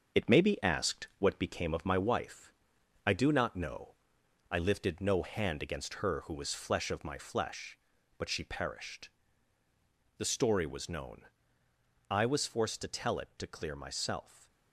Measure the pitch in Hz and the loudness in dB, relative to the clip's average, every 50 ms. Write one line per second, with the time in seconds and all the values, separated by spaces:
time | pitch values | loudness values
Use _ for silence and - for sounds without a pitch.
0 | _ _ _ 98 - - 120 160 190 214 202 - - 92 78 64 - - - - | _ _ _ 2 6 8 8 8 8 6 2 4 2 0 2 2 0 -2 -4 -4
1 | - - _ _ 98 95 - - 92 87 - - 87 80 80 82 - 92 92 92 | -12 -16 _ _ 2 2 4 2 -4 -4 -2 -4 -2 0 0 0 2 2 2 2
2 | 95 113 120 92 - - - - - - _ _ _ _ _ _ _ _ _ _ | 2 2 0 0 -2 -6 -14 -20 -20 -20 _ _ _ _ _ _ _ _ _ _
3 | _ - 120 - 123 151 151 135 120 110 - 92 85 65 - - - - _ _ | _ 0 2 4 4 4 4 4 2 2 0 -4 -4 -4 -6 -8 -12 -16 _ _
4 | _ _ _ _ _ _ _ _ _ _ - 87 85 98 101 - - 98 80 - | _ _ _ _ _ _ _ _ _ _ -2 0 2 2 2 2 0 -2 -2 0
5 | 95 101 98 87 80 - - - 107 92 80 71 73 - 73 69 - - - - | 2 2 2 2 2 -2 -4 -2 -2 -2 -2 -2 -4 -6 -6 -6 -6 -10 -8 -2
6 | - 98 82 - - - 80 71 71 - - - - - 104 87 - - 90 78 | -2 0 0 -2 -4 -8 -8 -6 -6 -6 -6 -8 -2 0 0 0 0 -4 -4 -6
7 | - 82 71 67 - - - 113 85 - - - - - - _ _ _ _ _ | -6 -10 -10 -10 -12 -4 -2 -2 -2 -2 -6 -12 -14 -14 -16 _ _ _ _ _
8 | _ _ _ _ 85 - - - 85 _ - - 92 73 55 - - - - - | _ _ _ _ -6 -4 -4 -6 -6 _ -4 -4 -4 -4 -4 -8 -12 -14 -14 -14
9 | - - _ _ _ _ _ _ _ _ _ _ _ _ _ _ _ _ _ _ | -16 -20 _ _ _ _ _ _ _ _ _ _ _ _ _ _ _ _ _ _
10 | _ _ _ - 107 - - - 131 113 107 95 82 71 65 69 - - 87 76 | _ _ _ -6 -2 -2 0 2 4 4 4 4 2 0 -4 -8 -8 -6 -6 -6
11 | 67 62 52 - - - _ _ _ _ _ _ _ _ _ _ _ _ _ _ | -6 -8 -14 -16 -20 -20 _ _ _ _ _ _ _ _ _ _ _ _ _ _
12 | _ _ 101 101 113 123 143 143 - - - 117 110 107 - - - 101 - - | _ _ 2 2 4 4 2 0 -2 -2 0 0 0 0 -2 -6 -8 -8 -8 -4
13 | - 123 101 71 65 _ _ - 98 - - - - 78 71 71 69 65 - - | -2 -2 -2 -2 -4 _ _ -10 -10 -10 -8 -8 -6 -6 -6 -8 -10 -10 -6 -6
14 | - - 101 - - - - - - _ _ _ _ _ | -4 -4 -4 -6 -8 -14 -20 -20 -20 _ _ _ _ _